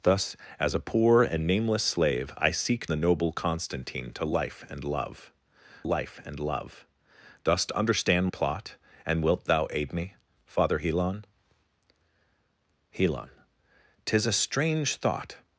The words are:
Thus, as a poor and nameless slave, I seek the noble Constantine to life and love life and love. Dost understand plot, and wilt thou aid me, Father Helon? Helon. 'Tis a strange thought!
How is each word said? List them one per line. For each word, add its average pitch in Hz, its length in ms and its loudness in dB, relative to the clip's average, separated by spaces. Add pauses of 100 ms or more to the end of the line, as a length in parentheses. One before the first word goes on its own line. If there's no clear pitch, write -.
Thus, - 320 2 (240)
as 76 140 0
a 82 60 0
poor 117 440 6
and 78 220 0
nameless 107 380 2
slave, 71 540 0
I 76 140 2
seek - 380 -2
the 80 80 0
noble 82 340 2
Constantine 67 800 -6
to - 120 -4
life 78 440 -4
and 71 140 -10
love - 480 -8 (500)
life 82 420 -4
and 73 140 -10
love. - 460 -6 (580)
Dost 87 300 2
understand 95 540 2
plot, 80 500 -4 (280)
and 82 180 0
wilt 82 220 2
thou 78 260 2
aid 73 220 -4
me, 85 220 -6 (320)
Father 80 320 2
Helon? 90 460 -2 (1700)
Helon. 73 400 -2 (760)
'Tis 110 220 0
a 107 60 0
strange 156 640 -2
thought! - 400 -4 (220)